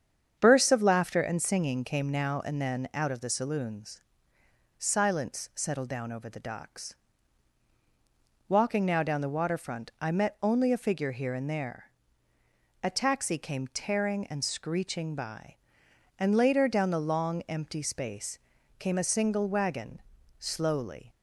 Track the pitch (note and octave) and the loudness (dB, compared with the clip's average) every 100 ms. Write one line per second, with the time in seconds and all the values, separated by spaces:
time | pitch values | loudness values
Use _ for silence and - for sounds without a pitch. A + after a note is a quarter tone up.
0 | _ _ _ _ G#3+ C4 - B3+ G#3 F#3 | _ _ _ _ 8 10 8 6 6 4
1 | E3+ F3 - E3+ - F#3+ D3+ B2+ B2 D3 | 2 0 0 -2 0 0 0 -2 -2 -2
2 | C#3 C#3+ C#3 C#3+ - D3 C3+ B2+ C3 - | -2 -2 -2 -2 -4 -2 -2 -2 -4 -4
3 | D3+ B2+ B2 - C3 D3+ A#2+ G#2+ G#2+ - | -2 -4 -4 -4 -4 -4 -4 -8 -14 -20
4 | _ _ _ _ _ _ _ _ - G#3+ | _ _ _ _ _ _ _ _ -2 2
5 | G3+ F3 A#2 - - - - C3+ B2+ B2+ | 2 2 -2 -6 -12 -6 -4 -4 -4 -6
6 | A#2 A#2 A#2 G#2+ A#2 A2 - - - - | -6 -8 -10 -10 -10 -10 -12 -14 -16 -16
7 | _ _ _ _ _ _ _ _ _ _ | _ _ _ _ _ _ _ _ _ _
8 | _ _ _ _ _ G3 A#3+ G#3+ F#3 E3 | _ _ _ _ _ 2 4 2 2 2
9 | D#3 D3 C#3 D3+ F3 E3+ - A#2 A3 _ | 2 0 0 -2 -2 -2 -4 -10 -10 _
10 | D#3+ F3 G#3 - G#3 A#3+ B3+ B3 - E3 | -2 0 0 0 0 2 2 2 0 -2
11 | C#3+ B2 C3 B2+ C#3 D#3 B2+ - - _ | -2 -2 -4 -2 -4 -4 -6 -10 -20 _
12 | _ _ _ _ _ _ _ _ F#3 - | _ _ _ _ _ _ _ _ -4 0
13 | C4+ C4+ - D#3+ - C3+ C3 - - G3+ | 0 0 0 -4 -2 -4 -4 -6 -2 0
14 | G3+ G3+ G3 D3 - - D#3 E3+ F#3 - | 0 -2 -4 -4 -4 -6 -4 -2 -2 -4
15 | D#3+ C#3+ A2+ G#2+ - _ _ _ _ _ | -4 -6 -8 -10 -16 _ _ _ _ _
16 | _ _ F#3+ G#3+ B3 C#4 C4+ A3 F#3+ E3 | _ _ 4 6 6 4 4 2 2 0
17 | D3+ D#3+ E3 E3+ - D#3+ D3+ D#3 C#3+ - | 0 0 0 -4 -4 -6 -4 -6 -6 -6
18 | B2 G2+ - - _ _ _ _ F#3+ F3+ | -6 -6 -10 -12 _ _ _ _ -2 0
19 | F3 A3+ A3 G#3 G3+ G3+ F#3+ C3 A2+ - | 0 0 2 0 0 0 0 -2 -10 -16
20 | - - - _ - - D#3+ D3+ A2+ D2 | -20 -20 -20 _ -8 -2 0 0 -2 -10
21 | - _ | -16 _